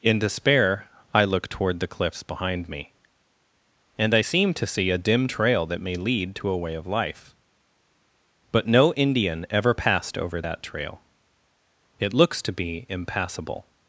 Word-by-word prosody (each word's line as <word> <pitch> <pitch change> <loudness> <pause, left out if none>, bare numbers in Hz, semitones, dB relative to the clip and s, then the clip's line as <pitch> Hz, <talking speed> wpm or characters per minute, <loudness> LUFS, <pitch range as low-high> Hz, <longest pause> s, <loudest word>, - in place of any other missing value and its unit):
In 110 -1 +4
despair 105 0 +3 0.3
I 105 -1 +7
look 95 -2 -1
toward 90 -3 -2
the 90 - -3
cliffs - - -4
behind 90 -2 -5
me, 75 -2 -11 1.0
and 110 +1 +3
I 110 - +7
seem 180 - +3
to - - -4
see 95 -2 0
a 90 - +2
dim 115 +8 +2
trail 115 -6 +2
that 85 +1 -5
may 90 -1 -5
lead 95 -1 -2
to 100 - -4
a 95 - -1
way 85 -2 -5
of 80 - -10
life. - - -4 1.2
But - - +2
no 130 +8 +7
Indian 115 - +1
ever 110 +3 +3
passed - - 0
over 85 -1 -5
that 85 0 -7
trail. - - -9 1.0
It 100 -1 -1
looks 170 +2 +4
to - - -4
be 85 -3 -6
impassable. 90 -2 -6
95 Hz, 165 wpm, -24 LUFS, 90-115 Hz, 1.2 s, I